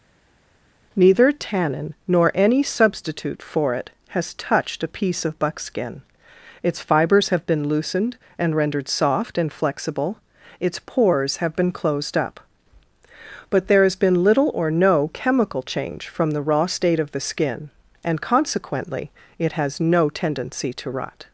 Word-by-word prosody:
Neither 190 +9 +7
tannin 160 - -3
nor 170 -2 +5
any 230 +9 +4
substitute 210 - 0
for 145 -6 -1
it - - -8 0.2
has - - -4
touched - - -1
a - - 0
piece 180 +1 -3
of 155 -1 -4
buckskin; 150 0 -5 0.6
its 175 -1 -1
fibers 165 +6 +4
have 180 -2 0
been 150 -4 0
loosened 185 +10 -1 0.2
and 165 -2 0
rendered 145 -3 -1
soft 175 +8 0
and 160 -4 -1
flexible, 155 +4 -3 0.4
its 180 -1 -2
pores 155 - +2
have 165 -2 -3
been 180 -1 +1
closed 150 -5 -2
up, - - -2 1.1
but 190 -2 +2
there 195 -1 +7
has 190 -1 +3
been 185 -2 +3
little 245 +8 +5
or 160 -2 -1
no 165 -3 +4
chemical 235 - 0
change 140 - -6
from 165 -3 -1
the 150 -1 -2
raw 155 +2 +2
state 175 -2 +1
of 150 -2 -2
the 140 - -5
skin 150 0 -3 0.3
and 165 -2 -2
consequently 265 +5 -1 0.3
it 160 -2 -1
has 145 -2 -3
no 165 -2 +3
tendency 140 -5 -4
to 130 - -8
rot. 130 0 -8
165 Hz, 150 wpm, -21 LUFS, 150-190 Hz, 1.1 s, Neither